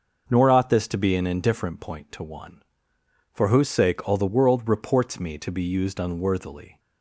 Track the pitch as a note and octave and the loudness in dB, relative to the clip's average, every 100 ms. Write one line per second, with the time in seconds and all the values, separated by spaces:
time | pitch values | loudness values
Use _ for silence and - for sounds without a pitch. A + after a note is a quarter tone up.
0 | _ _ _ B2 C3 B2+ A#2+ A2+ - G2+ | _ _ _ 4 6 4 4 0 0 -2
1 | G2 F#2 F2+ F2+ A2+ A2 F2 E2 - D#2 | 0 0 0 0 0 -2 -6 -8 -12 -12
2 | - - D#2+ D#2 D#2+ F2 _ _ _ _ | -14 -14 -14 -12 -16 -20 _ _ _ _
3 | _ _ _ - G2+ B2 C#3+ - F#2 F2 | _ _ _ -2 2 4 2 2 2 2
4 | - G2+ G2 A2+ C3 B2 A2 G#2+ - B2+ | -2 0 0 2 2 2 0 -2 0 0
5 | A#2+ - F2 D2+ - F2+ F2+ F#2 F#2+ - | 0 -6 -8 -6 -6 -4 -2 -2 -2 -4
6 | F2+ E2+ F#2+ F#2 D#2 D2 - _ _ _ | -6 -2 -2 -2 -6 -16 -18 _ _ _